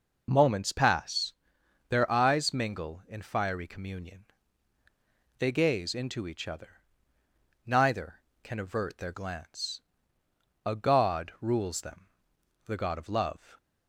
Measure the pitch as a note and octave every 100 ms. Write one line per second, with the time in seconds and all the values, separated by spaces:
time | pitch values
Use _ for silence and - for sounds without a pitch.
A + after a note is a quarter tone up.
0 | _ _ - C3 D3 G2+ G2 - C3 E2
1 | - - - _ _ _ _ _ _ B2
2 | A#2+ A#2+ B2+ D3+ D3+ C3 A2 G2 D#2+ F2
3 | - G#2+ - A#2 G2 F#2 F2 - F#2+ F#2+
4 | F2 F#2+ _ _ _ _ _ _ _ _
5 | _ _ _ _ C3 C3 E3 A2 F2 A#2+
6 | B2+ B2 F2+ D#2 - D#2+ - - _ _
7 | _ _ _ _ _ _ A2+ B2 C3+ G#2
8 | D#2 - _ _ - A2 F#2+ A2+ F#2+ -
9 | F2+ F2+ F#2+ E2+ - - - - _ _
10 | _ _ _ _ _ _ G#2 A2 B2+ C#3
11 | G#2 E2 F2 - A2+ A#2+ F#2+ - - -
12 | _ _ _ _ _ _ - G#2 F#2+ D#2+
13 | D#2+ A2 E2+ - - - _ _